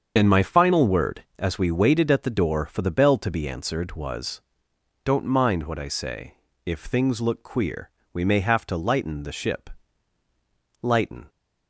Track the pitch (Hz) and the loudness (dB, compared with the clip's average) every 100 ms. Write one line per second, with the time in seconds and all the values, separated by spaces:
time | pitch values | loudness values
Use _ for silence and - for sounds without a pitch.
0 | _ 110 101 95 95 175 180 175 120 92 | _ 2 4 4 4 2 4 4 4 2
1 | 57 - _ - 92 - 90 85 110 156 | 0 -6 _ -4 -4 0 0 4 4 4
2 | 147 139 139 104 82 78 76 - 90 82 | 2 0 0 0 0 0 -2 -2 -2 4
3 | 143 131 - 82 71 62 - 80 87 82 | 4 4 0 -4 -4 -6 -6 -6 -6 -8
4 | 71 60 65 - _ _ _ _ _ _ | -8 -8 -10 -14 _ _ _ _ _ _
5 | - 139 - 131 123 90 76 76 71 - | -2 -2 0 2 2 0 -4 -8 -8 -8
6 | 65 57 60 _ _ _ - 80 - 123 | -8 -10 -14 _ _ _ -8 -6 -4 0
7 | 131 113 117 117 - 131 87 - - _ | 0 0 -2 -4 -6 -4 -2 -4 -14 _
8 | _ 87 92 104 98 117 - 87 90 135 | _ -4 0 0 2 0 0 -4 0 -2
9 | - 73 73 - 117 - - - _ _ | -2 -8 -8 -6 -6 -6 -10 -18 _ _
10 | _ _ _ _ _ _ _ _ 120 117 | _ _ _ _ _ _ _ _ 0 0
11 | 104 60 57 _ _ _ | 0 -8 -18 _ _ _